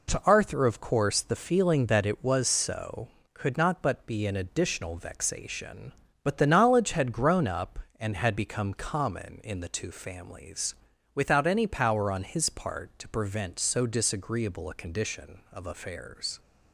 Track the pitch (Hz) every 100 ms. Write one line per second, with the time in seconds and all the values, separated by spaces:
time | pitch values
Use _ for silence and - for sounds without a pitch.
0 | - - - 214 202 139 127 - - 120
1 | 104 - - 113 - 180 180 151 117 107
2 | 101 104 127 131 120 - - 87 87 -
3 | 127 _ _ - 143 131 170 180 139 123
4 | - 107 104 98 92 - - - 85 85
5 | - - - - - - - 98 131 -
6 | _ _ 143 - 143 170 240 247 202 170
7 | 127 110 139 185 120 85 95 - - _
8 | 110 98 120 104 104 - 101 95 - 151
9 | 131 87 87 82 113 95 85 - 92 -
10 | - 90 87 95 - 98 - - _ _
11 | _ - 139 147 151 208 220 - 117 107
12 | 101 95 95 170 - - - 80 - _
13 | - 117 101 104 92 - - 123 123 113
14 | 107 104 - 117 107 92 82 - 87 85
15 | 107 - 73 90 _ 95 87 - 98 85
16 | 58 - - - _ _ _